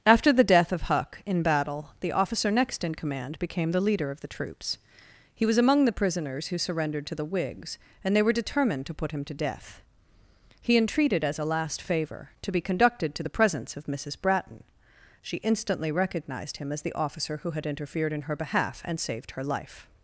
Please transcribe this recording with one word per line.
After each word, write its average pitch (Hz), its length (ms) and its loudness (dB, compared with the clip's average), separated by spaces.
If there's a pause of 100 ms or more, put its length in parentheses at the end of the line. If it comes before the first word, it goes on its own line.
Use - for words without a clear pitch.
After 226 300 8
the 247 100 8
death 180 280 6
of 175 120 -2
Huck - 440 -2
in 180 160 0
battle, 147 460 0 (100)
the 175 120 -2
officer 202 380 0
next 240 340 0
in 160 120 -2
command 139 420 -6
became 165 340 -2
the 180 100 2
leader 190 280 0
of 139 120 -10
the - 60 -12
troops. - 520 -8 (560)
He 220 100 0
was 220 140 4
among 269 260 6
the 233 60 4
prisoners 165 560 -2
who 180 100 -4
surrendered 151 480 -2
to - 100 -8
the 151 100 -4
whigs, 160 520 -6 (260)
and 196 120 2
they 214 80 6
were 214 100 4
determined 220 540 0
to 160 80 -8
put - 160 -4
him 143 140 -4
to 147 100 -10
death. - 480 -6 (760)
He 240 160 4
entreated 226 480 4
as 151 140 0
a 156 80 -2
last 160 380 -2
favor, - 480 -4 (100)
to - 100 -6
be 175 100 0
conducted 185 520 2
to - 100 -8
the 147 60 -4
presence 170 480 0
of 147 140 -8
Missus 143 260 -6
Bratton. 185 480 -2 (580)
She - 160 -8
instantly 196 540 0
recognized 165 640 -4
him 139 160 -6
as 147 80 -4
the - 140 -6
officer 151 480 -4
who 175 80 -4
had 151 160 -6
interfered 151 480 -4
in 147 80 -4
her 151 140 -4
behalf 151 500 -2
and 165 120 -4
saved - 340 -6
her 135 120 -8
life. - 460 -6 (140)